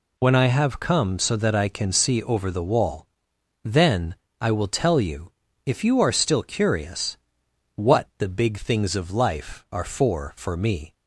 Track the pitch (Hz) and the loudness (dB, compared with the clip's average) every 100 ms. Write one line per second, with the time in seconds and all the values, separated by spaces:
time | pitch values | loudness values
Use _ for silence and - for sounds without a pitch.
0 | _ _ 127 131 131 131 147 - - 170 | _ _ 4 4 4 2 0 -2 -2 0
1 | 98 92 - 113 110 107 101 - 98 92 | 0 -2 -2 0 2 2 0 -2 -2 0
2 | - 120 - 113 92 90 87 117 87 73 | 2 0 0 -2 0 -4 0 0 0 -2
3 | - _ _ _ _ _ 110 123 170 95 | -16 _ _ _ _ _ 0 4 4 2
4 | 85 - _ _ 113 107 104 - 170 160 | -2 -8 _ _ -2 0 -2 0 2 2
5 | 92 69 87 _ _ _ - - 220 262 | 0 -4 -14 _ _ _ -6 -2 0 4
6 | 156 - - 139 - - 202 92 76 92 | 2 2 0 0 -2 -2 0 0 -4 -8
7 | - - _ _ _ _ _ - 107 131 | -8 -8 _ _ _ _ _ -2 2 2
8 | - _ 98 92 117 101 - 113 98 95 | 2 _ -6 0 -2 -2 -2 0 0 -2
9 | 85 101 123 76 - - _ 95 - - | -4 0 0 -2 -10 -16 _ -8 -8 0
10 | 135 82 71 - - 85 110 90 71 _ | 0 0 -8 -8 -6 -2 -2 -2 -8 _